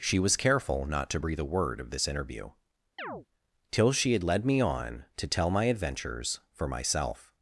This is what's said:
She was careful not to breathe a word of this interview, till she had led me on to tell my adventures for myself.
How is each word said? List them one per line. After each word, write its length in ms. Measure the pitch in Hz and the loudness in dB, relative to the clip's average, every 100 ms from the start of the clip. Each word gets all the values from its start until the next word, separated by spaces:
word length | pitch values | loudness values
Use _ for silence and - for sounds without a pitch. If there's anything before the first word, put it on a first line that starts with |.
She 160 | - 95 | 2 4
was 180 | 95 | 4
careful 520 | - 131 135 - 67 69 | 4 4 2 2 -2 0
not 240 | 73 - | -2 0
to 80 | 82 | -2
breathe 240 | 80 78 | -2 -2
a 120 | 71 | 0
word 280 | 90 73 55 | 0 0 -2
of 100 | 60 | -8
this 160 | 65 - | -4 -2
interview, 440 | 71 67 57 50 _ _ _ _ - 480 220 - _ _ _ _ | -2 -6 -8 -12 _ _ _ _ -12 -10 -10 -14 _ _ _ _
till 220 | - 113 | 4 4
she 200 | 135 131 | 4 2
had 100 | 113 | 2
led 240 | 85 98 123 | 2 2 2
me 160 | 135 | 2
on 420 | 107 64 58 58 - - | 2 0 -6 -10 -14 -10
to 100 | 78 | -4
tell 240 | - 85 | 0 2
my 140 | 98 | 2
adventures 760 | 117 113 78 65 65 58 58 - _ | 2 0 -2 -4 -8 -6 -6 -8 _
for 120 | - 71 | -6 -4
myself. 640 | 64 65 - 65 - - _ | -2 -2 -2 -2 -6 -16 _